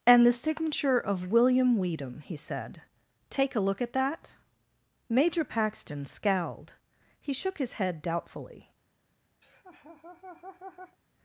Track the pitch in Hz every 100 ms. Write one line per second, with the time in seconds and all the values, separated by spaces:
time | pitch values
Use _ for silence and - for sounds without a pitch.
0 | - 240 240 247 311 311 320 - 285 254
1 | - 185 180 226 247 254 254 226 180 156
2 | 131 131 - 156 - 139 117 - - _
3 | _ _ _ - 269 220 196 196 240 262
4 | 269 320 - - _ _ _ _ _ _
5 | _ 233 330 339 285 226 214 - - 147
6 | 139 - 208 190 160 117 156 - _ _
7 | _ _ - 262 381 - 247 - 185 160
8 | 165 165 - 156 127 - - _ _ _
9 | _ _ _ _ _ _ 370 302 294 320
10 | 330 349 370 330 370 381 392 - 370 _
11 | _ _